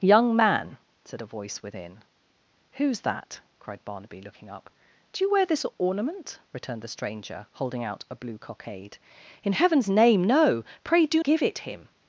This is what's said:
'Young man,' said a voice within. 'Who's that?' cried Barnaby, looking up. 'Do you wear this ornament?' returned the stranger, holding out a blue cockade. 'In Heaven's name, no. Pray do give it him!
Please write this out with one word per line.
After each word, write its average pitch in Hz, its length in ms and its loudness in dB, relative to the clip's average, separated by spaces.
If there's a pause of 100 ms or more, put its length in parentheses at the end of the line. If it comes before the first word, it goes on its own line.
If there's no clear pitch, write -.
'Young 226 320 6
man,' 123 420 2 (280)
said 110 160 -12
a 113 40 -8
voice 104 360 -10
within. 101 400 -12 (720)
'Who's 269 280 -2
that?' - 400 -6 (180)
cried - 260 -14
Barnaby, 98 340 -12
looking 101 300 -18
up. - 220 -16 (420)
'Do - 100 -2
you 392 80 0
wear 392 140 4
this 320 200 0 (120)
ornament?' 208 640 -4 (140)
returned 120 280 -8
the 113 60 -12
stranger, 107 680 -10
holding 123 300 -6
out 107 260 -6
a 127 60 -10
blue 117 240 -10
cockade. - 580 -14 (460)
'In 196 100 0
Heaven's 294 360 4
name, 208 340 6
no. 208 400 4 (200)
Pray 339 220 4
do 320 180 0
give 311 200 2
it 208 180 -2
him! 95 280 -12 (200)